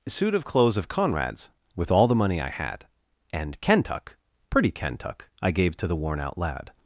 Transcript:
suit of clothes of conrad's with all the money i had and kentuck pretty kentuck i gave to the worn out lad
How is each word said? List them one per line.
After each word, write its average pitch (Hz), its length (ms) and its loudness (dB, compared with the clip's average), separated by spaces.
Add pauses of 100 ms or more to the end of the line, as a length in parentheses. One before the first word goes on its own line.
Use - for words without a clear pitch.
suit 208 240 0
of 185 100 -2
clothes 120 340 4
of 95 100 -2
conrad's 78 600 -2 (260)
with 85 160 -2
all 98 160 8
the 120 80 4
money 98 260 0
i 67 80 -6
had - 360 -8 (460)
and 76 300 -6
kentuck - 560 0 (320)
pretty 185 220 2
kentuck - 580 -10 (120)
i 95 100 0
gave 87 260 0
to - 100 -4
the 85 80 0
worn 78 240 -4
out 71 180 -8
lad 80 340 -6 (140)